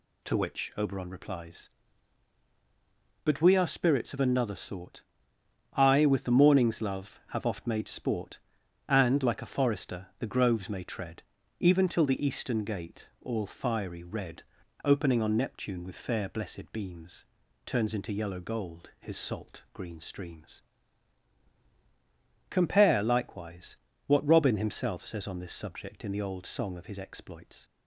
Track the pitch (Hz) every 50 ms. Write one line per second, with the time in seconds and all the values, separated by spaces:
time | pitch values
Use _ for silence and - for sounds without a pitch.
0 | _ _ _ _ _ - 120 104 98 85 - - - - - - 104 95 98 98
1 | 90 90 95 92 - - 98 87 85 82 82 - - - _ _ _ _ _ _
2 | _ _ _ _ _ _ _ _ _ _ _ _ _ _ _ _ _ _ _ _
3 | _ _ _ _ _ 156 143 - 160 180 190 190 180 - - - - 170 147 123
4 | - - - 127 135 127 127 127 120 104 98 - - - 104 90 87 - - -
5 | _ _ _ _ _ _ _ _ _ _ _ _ _ _ _ - 135 135 135 147
6 | 151 143 139 127 - 123 120 127 143 151 147 139 123 117 110 - 110 101 98 95
7 | 95 - - - _ - - 113 - 123 104 - - 117 110 110 101 - - -
8 | _ 135 110 87 - - - - _ _ _ _ _ _ _ _ _ - 139 135
9 | 131 120 131 143 139 123 110 - 117 - - - 135 120 107 - - - 95 90
10 | 92 - _ _ 123 104 - 127 127 123 117 110 98 - 104 92 90 - - -
11 | 92 82 85 - _ _ _ _ _ _ _ _ - 175 180 185 190 175 - 175
12 | 156 131 131 - 143 139 - - - - 117 110 104 107 104 92 85 85 - -
13 | - - _ _ - - 120 110 104 - - - - 123 113 110 101 90 87 85
14 | 87 87 95 110 95 85 80 - - _ _ _ _ _ _ _ - 143 143 143
15 | 151 135 127 117 110 107 107 113 131 - _ - - - 95 87 87 90 - -
16 | - - 120 110 101 92 _ 110 104 - - - 87 - - 113 104 92 87 82
17 | 82 85 - - - _ _ _ _ _ _ _ _ - - 123 110 104 113 101
18 | - - 101 101 107 101 95 90 85 - 110 117 98 85 82 85 - - _ _
19 | - - 101 - - - 117 85 - - - - - _ _ - 95 87 85 80
20 | - - - - 95 85 82 78 78 - - - _ _ _ _ _ _ _ _
21 | _ _ _ _ _ _ _ _ _ _ _ _ _ _ _ _ _ _ _ _
22 | _ _ _ _ _ _ _ _ _ _ - 185 180 170 - 196 208 180 131 104
23 | 104 113 120 123 123 - - 92 85 82 85 87 - - - _ _ _ _ _
24 | _ - 139 139 147 143 160 165 156 135 107 95 107 107 - - - 113 92 87
25 | - - - 104 - 107 92 90 90 87 - - - 95 - - - - - -
26 | - 101 98 101 101 98 95 92 90 - - - 117 98 90 87 85 - 101 98
27 | 95 - - - - - 87 80 - _ - - - _ _ _ _